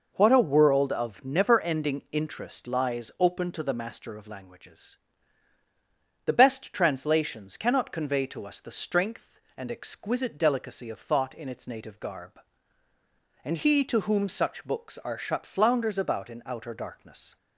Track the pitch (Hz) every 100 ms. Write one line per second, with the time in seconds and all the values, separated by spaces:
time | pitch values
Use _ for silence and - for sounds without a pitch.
0 | _ - 214 262 165 147 151 139 139 110
1 | 120 104 131 151 196 233 170 156 147 139
2 | _ 151 156 - 101 - - 127 127 120
3 | 117 - 180 180 180 170 135 120 117 -
4 | - 107 107 104 92 90 - 82 - -
5 | _ _ _ _ _ _ _ _ _ _
6 | _ _ - - 269 - - - 170 135
7 | 151 156 151 117 95 - 226 262 - 170
8 | 147 139 135 123 101 - - - - 175
9 | 202 226 - _ _ - 123 120 - -
10 | 202 240 247 147 156 135 - - 117 107
11 | - 143 131 - 139 123 - 113 107 101
12 | 107 95 92 - _ _ _ _ _ _
13 | _ _ _ _ 135 156 202 - - 233
14 | 190 208 202 - 156 - 131 135 - -
15 | 123 113 - 151 - - 220 247 220 190
16 | 160 107 98 117 127 120 120 110 101 -
17 | - - - - _